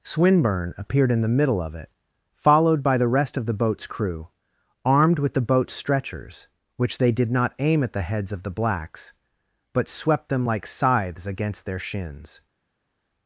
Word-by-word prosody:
Swinburne 150 Hz, -, +2 dB
appeared 130 Hz, +5 st, +1 dB
in 115 Hz, -1 st, +1 dB
the 110 Hz, -, 0 dB
middle 125 Hz, -4 st, +2 dB
of 80 Hz, -1 st, -9 dB
it, 80 Hz, -3 st, -14 dB, 0.4 s
followed 155 Hz, +1 st, +4 dB
by 135 Hz, -2 st, +2 dB
the 125 Hz, -1 st, +2 dB
rest 135 Hz, +3 st, 0 dB
of 125 Hz, -, -3 dB
the 115 Hz, -, -2 dB
boat's 110 Hz, 0 st, -1 dB
crew, 85 Hz, -6 st, -6 dB, 0.5 s
armed 150 Hz, +5 st, +4 dB
with 140 Hz, -1 st, -1 dB
the 135 Hz, -, +1 dB
boat's 130 Hz, +1 st, +1 dB
stretchers, 140 Hz, -1 st, -4 dB, 0.3 s
which 125 Hz, -1 st, -2 dB
they 125 Hz, -2 st, +3 dB
did 120 Hz, 0 st, -1 dB
not 125 Hz, -1 st, 0 dB
aim 150 Hz, +1 st, +2 dB
at 120 Hz, -, -5 dB
the 100 Hz, -, -3 dB
heads 100 Hz, +1 st, -4 dB
of 95 Hz, -3 st, -8 dB
the 100 Hz, -, -7 dB
blacks, 95 Hz, -5 st, -4 dB, 0.6 s
but -, -, 0 dB
swept 155 Hz, -1 st, +2 dB
them 130 Hz, -2 st, -1 dB
like 115 Hz, -4 st, -2 dB
scythes 100 Hz, -, 0 dB
against 105 Hz, +1 st, -4 dB
their 95 Hz, -2 st, -6 dB
shins. 80 Hz, -8 st, -8 dB
120 Hz, 175 wpm, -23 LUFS, 100-135 Hz, 0.6 s, followed